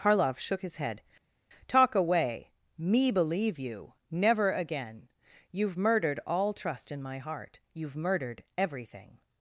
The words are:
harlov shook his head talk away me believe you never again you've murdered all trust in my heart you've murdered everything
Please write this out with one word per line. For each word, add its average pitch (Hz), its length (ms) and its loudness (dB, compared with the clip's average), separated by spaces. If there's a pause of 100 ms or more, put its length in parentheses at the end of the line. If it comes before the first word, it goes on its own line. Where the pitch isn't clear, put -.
harlov 185 380 4
shook - 220 -4
his 180 160 -8
head 120 240 -4 (680)
talk 262 260 6
away 165 580 2 (260)
me 220 320 2
believe 185 480 0
you 113 360 -8 (160)
never 202 400 2
again 139 580 -6 (420)
you've 190 260 -2
murdered 185 500 2
all 196 280 0
trust - 360 -6
in 143 120 -6
my 135 160 -8
heart 131 420 -10 (140)
you've 151 220 -8
murdered 156 460 -4 (140)
everything 123 640 -6 (240)